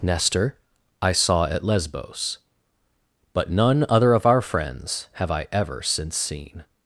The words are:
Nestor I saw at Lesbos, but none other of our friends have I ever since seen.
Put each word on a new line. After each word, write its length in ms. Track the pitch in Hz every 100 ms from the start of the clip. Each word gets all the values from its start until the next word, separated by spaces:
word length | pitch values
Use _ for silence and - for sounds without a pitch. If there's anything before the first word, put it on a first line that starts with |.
Nestor 520 | 90 87 - 92 120 - _ _ _ _
I 100 | 92
saw 340 | 92 - 87
at 180 | 78 87
Lesbos, 760 | 101 104 78 71 - - - - _ _ _ _ _ _ _ _ _
but 160 | 87 82
none 360 | 92 120 143 151
other 240 | 113 120
of 120 | 113
our 160 | 120 123
friends 680 | - 87 73 64 - - -
have 180 | - 87
I 160 | 78 73
ever 300 | 101 101 65
since 340 | - - 80
seen. 480 | - - 73 71 85 - _